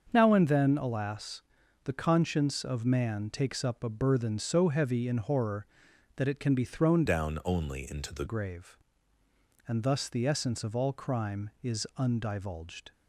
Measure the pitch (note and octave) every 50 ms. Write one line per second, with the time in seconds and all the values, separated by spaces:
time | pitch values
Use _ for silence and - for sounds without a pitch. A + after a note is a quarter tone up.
0 | _ - - A#3 A3+ A3 G#3+ G3 F3 C#3 D3 C#3+ C#3 C#3 C#3+ D3 C#3+ B2 A2+ G#2+
1 | G#2 G2+ G#2+ G#2+ - - - - _ _ _ _ _ _ _ _ _ - C3+ -
2 | - E3+ E3 E3 E3 - - D3+ C#3+ C#3+ - - - - C3 A#2 A2+ B2 B2+ B2+
3 | B2 A2+ G#2+ G#2 G#2 G#2+ - - C#3 B2 - - - B2 A#2 _ - A#2 G#2+ G#2+
4 | C3 C3 C3+ B2+ A#2 A2+ G#2+ G#2+ - - - E3+ F#3 F3 C3 D#3+ D3+ A#2+ B2+ A#2+
5 | A#2+ B2 B2 A#2 G#2 - D3 C3 A#2 G#2+ G2+ G#2 G#2+ _ _ _ _ _ _ _
6 | _ _ _ - C3+ C3+ C#3+ _ - C#3+ C3+ B2+ B2 - - - D#3+ D#3+ E3+ E3+
7 | D#3 A#2 F2 D#2+ D#2 D2+ D2+ - - F2 F2+ F2 D#2 C#2+ C2 C2+ C2+ - D2+ D2
8 | C#2+ - - - D2 - A2+ A2 G2+ F#2+ F2 E2+ - - - _ _ _ _ _
9 | _ _ _ _ _ _ _ _ _ _ _ _ _ - A#2 A2+ G#2+ C3 C#3+ C3
10 | - - - B2 A#2 C3+ D3+ - - C3 A2+ - - G#2+ G#2 B2 C3 C#3 C3 -
11 | - - C3 A#2 A2 G#2 G2+ G2+ G2+ G#2+ _ _ - B2 A2+ G#2+ - - _ -
12 | C3+ B2 A#2+ A2+ A2 A2 G2+ G2+ F#2+ G2+ F2 D#2+ E2 E2+ - - _ - _ _
13 | _